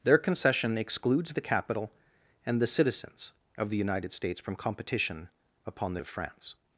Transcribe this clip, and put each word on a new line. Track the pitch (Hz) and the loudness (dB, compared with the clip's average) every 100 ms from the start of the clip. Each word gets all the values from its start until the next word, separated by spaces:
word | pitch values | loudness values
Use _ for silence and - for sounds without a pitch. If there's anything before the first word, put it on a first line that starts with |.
Their | - 151 | 6 6
concession | - 180 135 131 117 113 | 6 2 2 2 0 0
excludes | 110 - 123 139 165 | -2 0 2 2 2
the | - | -6
capital | - 107 - 107 110 _ _ _ _ _ | 0 0 0 -4 -4 _ _ _ _ _
and | - 120 | -2 2
the | 117 | 4
citizens | - 135 - - - - _ _ - | 4 4 2 -6 -12 -12 _ _ -6
of | 104 | -2
the | 104 | 0
United | 101 95 90 | 0 -2 -4
States | - 90 87 | -4 -4 -4
from | - | -6
competition | 95 117 104 - 117 - 80 82 _ _ _ - | -4 -4 -4 -4 -2 -2 -4 -14 _ _ _ -14
upon | - 95 | -4 -4
the | 90 | -4
of | 73 | -6
France. | - 80 - - - _ | -8 -8 -8 -12 -12 _